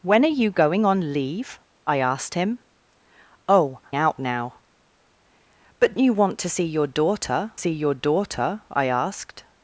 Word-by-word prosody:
"When 215 Hz, +9 st, +6 dB
are 310 Hz, -3 st, +1 dB
you 225 Hz, -3 st, +3 dB
going 180 Hz, +1 st, +3 dB
on 190 Hz, -7 st, +2 dB
leave?" 150 Hz, -, -5 dB, 0.3 s
I 145 Hz, -, +2 dB
asked 130 Hz, +1 st, -1 dB
him. 185 Hz, +7 st, -1 dB, 0.9 s
"Oh, 165 Hz, -10 st, +4 dB
out 155 Hz, -1 st, +1 dB
now." 125 Hz, -1 st, -4 dB, 1.2 s
"But 475 Hz, -, +3 dB
you 260 Hz, -1 st, +5 dB
want 205 Hz, -3 st, +2 dB
to 180 Hz, -, -3 dB
see 175 Hz, +1 st, -1 dB
your 155 Hz, -2 st, 0 dB
daughter 195 Hz, -, -1 dB
see 175 Hz, -2 st, -2 dB
your 150 Hz, -2 st, -1 dB
daughter?" 185 Hz, -, -1 dB
I 140 Hz, -1 st, 0 dB
asked. 125 Hz, +10 st, -4 dB
170 Hz, 150 wpm, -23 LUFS, 145-205 Hz, 1.2 s, When